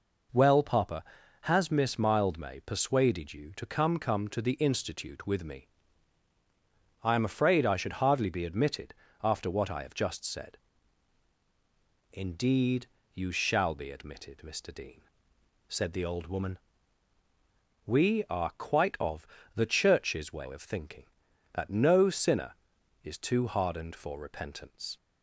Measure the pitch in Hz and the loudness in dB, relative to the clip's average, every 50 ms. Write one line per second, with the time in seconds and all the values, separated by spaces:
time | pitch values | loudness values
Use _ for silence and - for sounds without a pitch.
0 | _ _ _ _ _ _ - 120 135 139 139 147 143 - - 110 98 - 80 78 | _ _ _ _ _ _ 4 6 8 8 8 6 4 4 2 0 2 0 -6 -8
1 | - - - - - - _ _ - - 165 190 180 - 156 147 139 120 - - | -8 -12 -20 -20 -20 -20 _ _ 0 2 2 2 2 2 2 2 2 2 0 0
2 | 107 107 110 107 101 95 85 82 76 67 65 69 _ - 107 - - - 135 131 | 2 4 4 4 2 2 0 -4 -10 -10 -12 -14 _ -6 -2 -2 -2 2 4 4
3 | 135 123 101 90 76 - - 73 73 78 95 - 123 - - - 151 165 170 160 | 4 4 2 0 -6 -12 -14 -16 -16 -14 -12 -12 -10 -6 -2 0 0 0 0 -2
4 | - 139 110 101 104 101 - 120 110 123 127 - 151 143 127 - - - 104 - | 0 -2 0 0 -2 -4 -4 -2 -2 -2 0 2 0 0 0 0 -4 -8 -10 -10
5 | - - 69 - - 101 101 92 87 76 69 65 _ _ _ _ _ _ _ _ | -12 -12 -14 -10 -4 -2 -2 -2 -2 -8 -10 -12 _ _ _ _ _ _ _ _
6 | _ _ _ _ _ _ _ _ _ _ _ _ _ _ _ _ _ _ _ _ | _ _ _ _ _ _ _ _ _ _ _ _ _ _ _ _ _ _ _ _
7 | - 117 117 117 110 104 - - 147 165 185 165 123 110 98 90 - 101 - - | 0 2 2 4 2 0 0 2 2 4 4 4 4 2 2 0 -2 -6 -2 2
8 | 131 135 143 131 107 92 80 87 85 82 85 104 135 151 - - 67 - - _ | 4 4 4 4 2 -2 -2 -4 -6 -2 0 0 0 0 0 -4 -10 -14 -16 _
9 | _ _ _ _ - 110 107 - - 92 87 104 101 85 82 73 67 67 - - | _ _ _ _ 0 0 0 0 -2 -2 0 0 0 0 -2 -8 -8 -8 -4 -2
10 | 107 90 - - - - - 76 - - - _ _ _ _ _ _ _ _ _ | -2 -2 -2 -6 -8 -8 -8 -8 -10 -14 -18 _ _ _ _ _ _ _ _ _
11 | _ _ _ _ _ _ _ _ _ _ _ _ _ _ _ _ _ _ _ _ | _ _ _ _ _ _ _ _ _ _ _ _ _ _ _ _ _ _ _ _
12 | _ _ - 92 98 92 85 - 117 127 131 131 127 123 127 123 - _ _ _ | _ _ -10 -8 -6 -6 -4 -2 0 2 2 4 2 2 0 -2 -4 _ _ _
13 | _ _ _ 90 92 90 87 - - - - 104 95 85 78 69 71 69 69 71 | _ _ _ -6 -6 -4 -2 -2 -2 2 2 2 2 2 -2 -4 -8 -12 -12 -12
14 | - 76 71 - - - 69 - - 78 76 - - - 78 - 69 - - - | -12 -14 -14 -14 -14 -18 -18 -16 -16 -12 -12 -12 -12 -12 -14 -14 -14 -14 -18 -20
15 | _ _ _ _ _ _ _ _ _ _ _ _ _ _ - - 101 85 82 92 | _ _ _ _ _ _ _ _ _ _ _ _ _ _ -4 -4 -4 -2 -2 -4
16 | 90 85 87 87 82 80 95 95 95 95 92 - _ _ _ _ _ _ _ _ | -4 -2 -4 -6 -6 -4 -4 -4 -4 -4 -6 -10 _ _ _ _ _ _ _ _
17 | _ _ _ _ _ _ _ _ _ _ _ _ _ _ _ _ _ - 110 139 | _ _ _ _ _ _ _ _ _ _ _ _ _ _ _ _ _ 2 4 4
18 | 170 202 226 220 - - 87 87 85 78 - - - - - 151 175 196 - - | 4 4 2 0 -2 -4 -2 -2 -2 -4 -4 -8 -6 0 2 2 2 2 0 -2
19 | 80 80 78 80 - - - - - _ _ 113 113 - - - - 196 185 - | -2 -4 -4 -6 -12 -20 -20 -20 -20 _ _ -2 0 2 2 4 6 6 6 6
20 | - - - 80 76 - - 76 67 65 67 69 - - - 92 76 76 - - | 4 -2 -4 -4 -6 -8 -10 -10 -10 -10 -12 -12 -8 -6 -6 -6 -6 -10 -16 -20
21 | - _ _ _ _ _ _ _ _ _ - - 82 - 95 104 127 156 180 185 | -20 _ _ _ _ _ _ _ _ _ -6 -6 -4 -2 0 2 4 6 6 6
22 | 190 196 175 - - - 143 95 67 - - _ _ _ _ _ _ _ _ _ | 6 4 2 0 2 2 2 2 0 -6 -14 _ _ _ _ _ _ _ _ _
23 | _ 76 78 - - - 123 123 123 113 - 104 92 87 82 82 82 82 82 - | _ -12 -12 -10 -4 0 0 0 0 0 0 0 0 0 -2 -4 -8 -10 -12 -10
24 | - 73 73 73 73 71 - - 76 71 71 - 73 69 _ _ - - - _ | -10 -10 -8 -8 -10 -12 -10 -10 -10 -10 -10 -14 -16 -16 _ _ -12 -12 -12 _
25 | _ _ _ _ | _ _ _ _